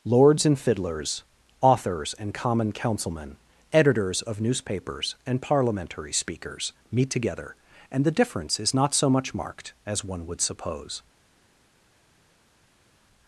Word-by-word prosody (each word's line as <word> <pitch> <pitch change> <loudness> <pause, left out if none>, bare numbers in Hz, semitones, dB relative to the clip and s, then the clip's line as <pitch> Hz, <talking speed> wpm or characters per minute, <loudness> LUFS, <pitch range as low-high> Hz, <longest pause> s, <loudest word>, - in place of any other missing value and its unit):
Lords 145 +8 +7
and 145 -2 +5
fiddlers, 95 - -2 0.4
authors 130 -2 +3
and 105 -1 -8
common 115 -3 0
councilmen, 85 - -5 0.3
editors 125 - +4
of 110 -2 -8
newspapers 115 -5 -3
and 125 0 -2
parliamentary 120 - -1
speakers - - -3 0.2
meet 130 +4 +1
together, 120 -4 -4 0.4
and 135 +1 +1
the 165 - +4
difference 240 - 0
is 105 -1 +2
not 140 +2 +3
so 145 -3 +5
much 130 0 +1
marked - - -9
as 105 -1 -2
one 95 -4 -9
would 85 0 -8
suppose. - - -3
120 Hz, 120 wpm, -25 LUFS, 100-135 Hz, 0.4 s, Lords